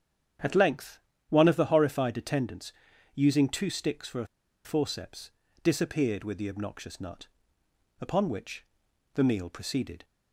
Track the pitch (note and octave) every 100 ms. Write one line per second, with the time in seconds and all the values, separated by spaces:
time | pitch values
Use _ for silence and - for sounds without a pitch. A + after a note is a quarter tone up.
0 | _ _ _ _ C#3+ F#3+ F#3 B2+ - -
1 | _ _ _ D#3 E3 E3 D3 D#3 D3 -
2 | B2 A#2 - C#3+ A#2 F#2 - _ _ _
3 | _ - C#3+ C#3+ C#3 - F#3+ - D#3+ -
4 | - B2+ A2+ _ _ _ - D#3 C#3 -
5 | F2 - - _ _ _ E3+ - E3 D#3
6 | B2+ G2 G#2 F#2+ G2+ G2 G2+ - - -
7 | F2+ - - _ _ _ _ _ _ _
8 | - F3+ G3+ G2+ - - _ _ _ _
9 | _ - C3+ G#2 F2 - - C#3 F#2 E2+
10 | - _ _